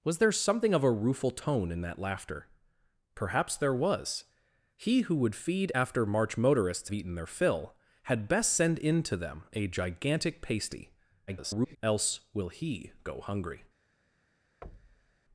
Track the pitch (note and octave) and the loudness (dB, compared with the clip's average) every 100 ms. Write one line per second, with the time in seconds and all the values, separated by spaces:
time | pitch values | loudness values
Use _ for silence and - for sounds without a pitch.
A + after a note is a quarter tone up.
0 | D#3 E3+ A3 - - A3+ A3+ E3 C3+ A2 | 0 4 4 4 2 2 4 6 6 4
1 | A2+ C3 B2+ - - C3+ F2 E2+ F2 - | 2 2 -2 -2 0 0 0 -2 -4 -4
2 | F#2+ F#2+ - C#2+ - - _ _ _ _ | -4 -4 -6 -10 -12 -20 _ _ _ _
3 | _ - F#2+ B2 F3 - C#3+ B2+ E3+ E3 | _ -6 -2 0 -2 0 0 2 0 0
4 | - - - _ _ _ _ _ - B3+ | -4 -8 -12 _ _ _ _ _ 2 2
5 | G3 D#3+ A#2 G#2 - F#3+ F#3+ C3 B2+ C3 | 2 2 2 0 -4 -2 0 0 0 0
6 | G#2+ G#2 A2 - B2 C#3 F2+ F2 - G#2 | 2 2 0 2 4 4 2 -2 -6 -6
7 | E2+ E2+ D#2+ - F3+ F2 D2 _ _ _ | -6 -8 -8 0 2 2 -6 _ _ _
8 | - A#2+ G#2 G3 A3+ - E3 D#3+ D3+ E3 | -2 -2 2 2 2 4 4 4 2 2
9 | D#3 F#2+ D#2+ D2+ - A2 G2+ E2+ F2+ E2+ | 0 -4 -4 -10 -8 -4 -2 -2 -4 -2
10 | C#3 D#3 F3 - - A2 - - - _ | -2 0 -2 -6 -4 -4 -4 -10 -14 _
11 | _ _ - F#2+ - G#2 B2 - A2 G#2+ | _ _ -12 -10 -6 -2 -2 -2 0 0
12 | - - _ G#2+ F2+ - D#3+ A2 - - | 0 -4 _ -6 -6 -6 -8 -6 -10 -12
13 | - C2+ - G2+ E2+ - - _ _ _ | -10 -10 -6 -4 -4 -10 -18 _ _ _
14 | _ _ _ _ _ _ - - - _ | _ _ _ _ _ _ -20 -20 -20 _
15 | _ _ _ | _ _ _